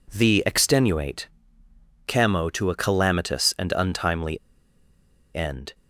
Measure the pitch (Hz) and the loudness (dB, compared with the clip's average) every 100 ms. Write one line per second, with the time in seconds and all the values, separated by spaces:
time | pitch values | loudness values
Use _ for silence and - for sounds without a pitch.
0 | - 101 113 104 - - - 139 123 80 | -12 2 4 4 2 0 2 4 4 0
1 | 71 - - _ _ _ - - _ _ | -4 -8 -16 _ _ _ -20 -20 _ _
2 | - 123 113 92 82 - 95 87 - 95 | -4 0 2 2 -2 -2 -4 -2 0 2
3 | 95 87 - 67 - - 92 - 95 90 | 2 2 -2 -2 -2 -2 -4 -2 -2 -2
4 | 87 82 80 78 _ _ _ _ _ _ | -2 -2 -4 -8 _ _ _ _ _ _
5 | _ _ _ - 78 67 69 - | _ _ _ -6 -6 -6 -12 -18